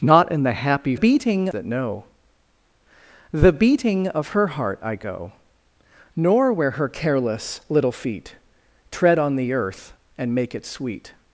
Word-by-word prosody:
Not 165 Hz, +3 st, +7 dB
in 160 Hz, -3 st, 0 dB
the 125 Hz, -2 st, +2 dB
happy 140 Hz, +3 st, 0 dB
beating 225 Hz, -, +2 dB
that -, -, -6 dB
know 125 Hz, +1 st, -5 dB, 1.3 s
The 175 Hz, +4 st, +7 dB
beating 225 Hz, -6 st, +2 dB
of 155 Hz, -4 st, -4 dB
her 205 Hz, -1 st, +2 dB
heart 130 Hz, -, -5 dB
I 110 Hz, 0 st, -4 dB
go, -, -, -10 dB, 0.8 s
Nor 220 Hz, +10 st, +4 dB
where 150 Hz, -10 st, 0 dB
her 145 Hz, -1 st, -3 dB
careless, 130 Hz, -9 st, -2 dB
little 150 Hz, -5 st, +2 dB
feet, 115 Hz, -4 st, -9 dB, 0.6 s
Tread 170 Hz, -2 st, +4 dB
on 145 Hz, -2 st, 0 dB
the 130 Hz, -1 st, -2 dB
earth 95 Hz, -7 st, -5 dB, 0.2 s
and 120 Hz, -1 st, -3 dB
make 125 Hz, -1 st, -2 dB
it -, -, -9 dB
sweet. -, -, -9 dB
150 Hz, 150 wpm, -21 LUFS, 125-190 Hz, 1.3 s, Not